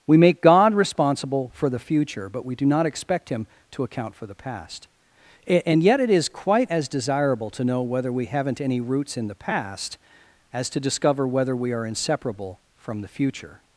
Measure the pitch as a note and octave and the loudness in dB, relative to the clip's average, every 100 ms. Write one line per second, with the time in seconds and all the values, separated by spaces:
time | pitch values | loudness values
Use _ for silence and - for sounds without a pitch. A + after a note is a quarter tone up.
0 | - D#3+ F3 E3 E3 F3 G#3+ G3+ G3 - | 6 8 8 8 6 8 6 4 -2 0
1 | C#3+ C#3 C3+ C3+ B2+ - C#3 B2 - D3+ | 0 0 -4 -4 -4 -4 -2 -2 0 0
2 | D3 - G2 B2 B2+ A#2+ C#3 D3 E3 - | 0 -6 -8 -8 -8 0 2 2 -2 -4
3 | - F3+ - A#2 A2 _ _ - B2 - | -4 -4 -2 -6 -6 _ _ -8 -6 -6
4 | A2 - G#2+ G2 C3+ A2 E2 - - _ | -10 -12 -18 -14 -12 -12 -14 -20 -20 _
5 | _ _ _ _ - F3+ - E3 F3+ C#4 | _ _ _ _ 0 0 4 4 6 4
6 | B3 F#3 D3 - F#3+ A3 B3+ E3+ C#3 C#3 | 4 2 0 -6 0 2 2 -2 -2 -4
7 | B2 C#3 C#3+ A#2 A2 - B2 B2+ B2 B2+ | -2 0 0 0 -4 -2 -2 0 -2 -4
8 | B2+ B2 A#2+ C#3+ C#3 A#2+ C3+ B2 A#2+ C3+ | -2 -4 -4 -2 -2 -4 -2 -4 -2 -4
9 | C#3 - G#2+ G2 - G#3 G2+ G2 - - | -4 -6 -8 -8 -4 -4 -4 -10 -12 -14
10 | _ - _ _ _ B2 B2+ D3 C3+ - | _ -20 _ _ _ -8 -6 -4 -4 0
11 | D3+ C#3 C3 C3 C3 B2 B2 A#2 A2+ G#2+ | 2 2 0 0 0 -2 -2 -4 -6 -6
12 | - D3+ B2+ G#2 F#2+ F#2+ _ _ - G#2+ | -4 -4 -4 -8 -12 -14 _ _ -10 -10
13 | G2 - C#3 - D#2 - _ | -10 -4 -4 -4 -18 -20 _